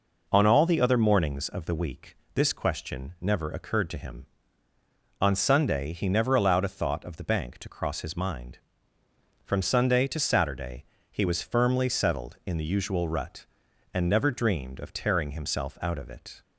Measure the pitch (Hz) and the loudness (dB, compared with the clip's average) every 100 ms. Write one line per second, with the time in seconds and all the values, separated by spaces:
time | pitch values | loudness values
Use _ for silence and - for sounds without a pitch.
0 | _ _ _ 101 107 123 165 160 120 123 | _ _ _ 4 6 6 4 2 4 4
1 | 107 101 78 69 - 98 80 80 82 64 | 6 4 4 -2 -6 -6 -4 -2 -2 -6
2 | - _ _ - 151 - 95 80 - 65 | -18 _ _ -2 -2 0 -2 -2 -8 -8
3 | 67 - 90 101 78 80 - 110 87 71 | -8 -6 -2 0 -2 -6 -2 -2 -2 -6
4 | 69 60 64 _ _ _ _ _ _ _ | -10 -12 -16 _ _ _ _ _ _ _
5 | _ _ 101 95 - 143 135 71 71 85 | _ _ 0 2 2 2 4 0 -2 -2
6 | 95 101 113 131 98 90 95 - 76 76 | 0 2 4 4 4 2 0 -2 -2 -2
7 | 80 80 82 107 64 - - - 76 73 | -6 -10 -4 -2 -4 -12 -16 -4 -4 -4
8 | 82 85 92 69 62 - _ _ _ _ | -6 -4 -4 -4 -10 -16 _ _ _ _
9 | _ _ _ _ - 98 - 123 123 123 | _ _ _ _ -2 -2 2 2 4 2
10 | 135 156 - 110 76 65 64 62 - _ | 0 -2 0 2 0 -4 -8 -10 -16 _
11 | _ - 92 87 - 120 123 127 127 - | _ -2 0 0 0 2 2 2 0 0
12 | 95 69 60 - - 82 78 98 - 92 | 0 0 -6 -10 -4 -2 0 -2 0 -2
13 | 85 78 65 - - _ _ _ _ 92 | 0 -2 -4 -12 -20 _ _ _ _ -2
14 | 87 104 139 123 117 82 65 65 76 - | 2 2 2 0 0 0 -4 -10 -10 -6
15 | 107 92 76 71 73 - 69 - 90 76 | 0 0 -2 -6 -6 -4 -6 -4 -4 -4
16 | 64 58 - - _ | -8 -14 -16 -20 _